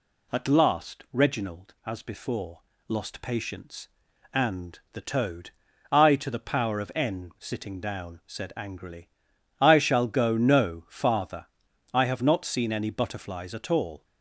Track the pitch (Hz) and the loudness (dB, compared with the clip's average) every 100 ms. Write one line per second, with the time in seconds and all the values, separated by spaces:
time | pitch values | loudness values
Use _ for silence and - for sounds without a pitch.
0 | _ _ _ 123 - 147 143 85 - - | _ _ _ -4 4 6 6 2 -8 -18
1 | - 120 143 120 98 85 95 _ - 110 | -6 2 2 2 -6 -8 -18 _ -10 -8
2 | - 101 - 117 87 85 _ _ _ 110 | -10 -8 -4 -4 -4 -10 _ _ _ -4
3 | - - - 120 - 92 - - - _ | -4 -10 -4 -4 -4 -10 -12 -16 -18 _
4 | _ _ _ 135 120 92 87 - _ 107 | _ _ _ 0 0 -2 -8 -14 _ -12
5 | - 139 104 85 - _ _ _ _ 147 | -4 -2 -2 -6 -14 _ _ _ _ 6
6 | 156 139 139 117 - 139 113 104 104 - | 6 6 0 -6 -4 -2 0 -2 -4 -4
7 | 127 92 90 _ - 117 104 95 104 98 | -2 -4 -10 _ -10 -8 -8 -8 -6 -6
8 | 87 85 _ - 95 - 101 92 90 85 | -10 -14 _ -10 -10 -8 -10 -10 -12 -14
9 | - _ _ _ _ _ 143 160 - 123 | -18 _ _ _ _ _ 6 6 6 2
10 | 123 131 117 113 123 143 98 82 - - | 2 2 2 4 4 4 2 -4 -14 -2
11 | 131 110 92 85 - _ _ _ _ 127 | 0 0 -2 -10 -14 _ _ _ _ 0
12 | 127 127 127 160 - - 117 110 107 104 | 0 2 2 2 0 -2 0 0 -2 -2
13 | 120 101 - 90 90 110 - 165 87 76 | -4 -4 -10 -10 -8 -12 -2 -2 -2 -10
14 | _ _ | _ _